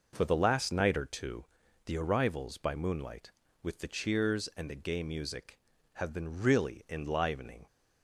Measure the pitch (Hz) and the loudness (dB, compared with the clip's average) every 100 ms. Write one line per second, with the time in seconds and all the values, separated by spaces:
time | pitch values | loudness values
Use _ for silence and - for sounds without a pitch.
0 | _ - 85 80 101 131 - 90 98 85 | _ -2 2 6 6 4 0 4 4 4
1 | 69 - 71 58 - _ _ _ - 80 | -2 -8 -8 -8 -12 _ _ _ -6 -2
2 | 82 107 127 76 64 - 76 71 90 82 | 2 2 2 0 -8 -4 -4 0 -2 -2
3 | 65 57 - _ _ _ 85 - 78 - | -4 -10 -18 _ _ _ -8 -6 -8 -4
4 | 107 110 110 107 - - 78 71 82 85 | 0 2 2 0 -4 -8 -8 -6 -4 -2
5 | 80 80 73 69 - - _ _ _ - | -2 -4 -6 -8 -12 -20 _ _ _ -8
6 | 85 80 80 85 120 135 73 65 - 78 | -6 -4 -6 0 4 4 2 -6 -8 -6
7 | 73 78 82 69 60 60 - _ _ _ | -2 0 0 -2 -10 -16 -20 _ _ _